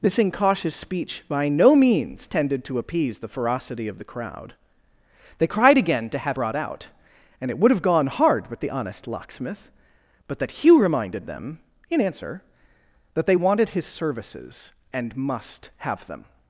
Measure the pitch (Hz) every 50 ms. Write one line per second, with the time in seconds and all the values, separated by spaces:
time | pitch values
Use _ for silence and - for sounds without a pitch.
0 | - 190 - - 214 190 - - 202 196 196 190 - 165 - - - - 185 180
1 | 147 - - - _ _ 151 143 147 147 147 147 185 254 302 277 262 254 220 156
2 | 110 71 65 - - - - 170 143 135 139 131 - - 131 120 113 - 165 170
3 | 156 123 107 - - 107 - 135 120 117 123 123 - - 131 113 113 107 95 87
4 | - - - 123 117 98 - - - - - _ _ _ _ _ _ _ _ _
5 | _ _ _ _ _ - - _ 165 165 - 208 233 269 302 269 185 165 143 117
6 | 113 113 - 135 - 147 135 135 123 110 117 151 147 - 71 - - - _ _
7 | _ _ _ _ _ _ _ _ 131 127 101 - 190 240 262 180 147 185 175 160
8 | 143 131 - - 277 - 139 110 - - 117 - - - - 135 113 92 - -
9 | - 123 110 87 - - - - 123 135 208 - - _ _ _ _ _ _ _
10 | _ _ _ _ _ - 135 - 135 - - - - 311 349 302 208 175 151 127
11 | 107 92 90 98 - - 76 64 85 131 160 160 _ _ _ _ _ _ 330 311
12 | 208 185 - - - 76 147 190 _ _ _ _ _ _ _ _ _ _ _ _
13 | _ _ _ 165 160 - 190 175 175 190 202 208 220 190 - 185 151 - - -
14 | 170 156 127 113 107 - - - 62 62 - - - - _ _ _ _ - 131
15 | 120 113 110 131 135 139 131 113 - - - - - - _ _ - 143 104 -
16 | - - 80 58 50 _ _ _ _